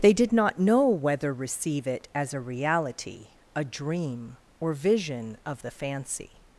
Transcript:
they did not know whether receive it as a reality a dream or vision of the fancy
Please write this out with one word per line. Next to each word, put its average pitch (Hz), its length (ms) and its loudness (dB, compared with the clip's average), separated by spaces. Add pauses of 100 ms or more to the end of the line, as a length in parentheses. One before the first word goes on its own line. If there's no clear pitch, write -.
they 208 120 10
did 233 200 4
not 220 240 2
know 233 320 6
whether 147 420 0
receive 135 540 -4
it 127 300 -6
as 143 180 -2
a 139 60 -6
reality 127 880 -4 (280)
a 151 80 -2
dream 139 760 -6 (220)
or 160 140 -2
vision 143 720 -2
of 143 160 -10
the 120 100 -10
fancy - 720 -10 (180)